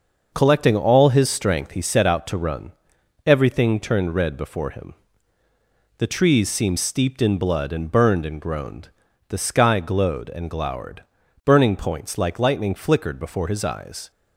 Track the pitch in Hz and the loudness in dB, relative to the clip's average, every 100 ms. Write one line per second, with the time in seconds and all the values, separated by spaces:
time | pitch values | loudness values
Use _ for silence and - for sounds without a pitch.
0 | _ _ _ - 139 147 131 104 90 131 | _ _ _ 0 2 4 2 2 4 6
1 | 143 131 131 - 104 80 67 - - 117 | 6 4 2 0 -2 -2 -4 -8 -2 0
2 | 95 85 - 92 82 67 50 _ _ _ | 2 0 -4 -4 -4 -6 -12 _ _ _
3 | _ _ - 139 131 - 117 107 - 110 | _ _ 2 4 4 2 0 0 -2 -2
4 | 90 87 82 69 73 87 69 - - - | 0 0 -2 -4 -10 -6 -8 -8 -18 -20
5 | _ _ _ _ _ _ _ _ _ _ | _ _ _ _ _ _ _ _ _ _
6 | 117 - 180 131 95 - 104 87 - - | -6 0 4 4 2 -2 -2 -2 -4 -2
7 | 131 - 113 95 90 80 71 82 80 117 | -2 0 0 0 0 -2 -4 -6 -2 2
8 | 117 92 78 76 82 76 64 53 - _ | 4 2 -2 -8 -6 -6 -8 -14 -20 _
9 | _ _ _ 98 - - 117 107 80 95 | _ _ _ -8 -2 2 2 2 -2 0
10 | 92 69 58 - 85 80 73 64 50 - | 0 -2 -10 -10 -8 -6 -6 -8 -14 -18
11 | _ _ _ _ - 143 123 95 - 78 | _ _ _ _ 4 4 4 0 -4 -6
12 | - - 90 - 123 123 104 90 - 156 | -8 -4 -4 0 -2 -2 -4 -6 0 0
13 | - 67 78 98 85 104 90 52 50 - | 0 -8 -8 -6 -6 -4 -6 -8 -14 -16
14 | - _ _ | -18 _ _